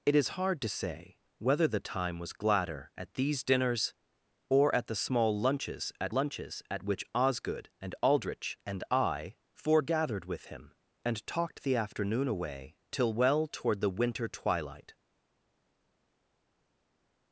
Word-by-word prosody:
It 145 - +4
is 145 -3 +6
hard 185 -4 -1
to 110 - -1
say - - -5 0.2
whether 140 +8 +4
the 105 -4 -1
time 90 -2 -3
was 85 - -6
gladder 95 -9 0
at - - -11
these 135 +1 +1
dinners, 130 -3 +3 0.5
or 140 +2 +6
at 125 - +1
the 110 - -3
small 110 -2 +2
lunches 135 +5 0
at - - -2
lunches 135 +4 -2
at - - -4
which 100 -1 -2
Osgood 130 0 0
and - - -7
Aldrich - - +2
and 100 -2 -4
I - - +1 0.2
foregathered 155 - +2
with - - -6
him - - -14 0.3
and 115 -3 -2
talked 170 -1 -3
the 135 -2 +2
afternoon 110 +3 0
away 75 - -4
till 120 -3 +2
well 135 +7 +4
toward 105 -8 -1
the 105 - +3
winter 115 +3 -1
twilight. - - -3
120 Hz, 140 wpm, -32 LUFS, 105-140 Hz, 0.5 s, is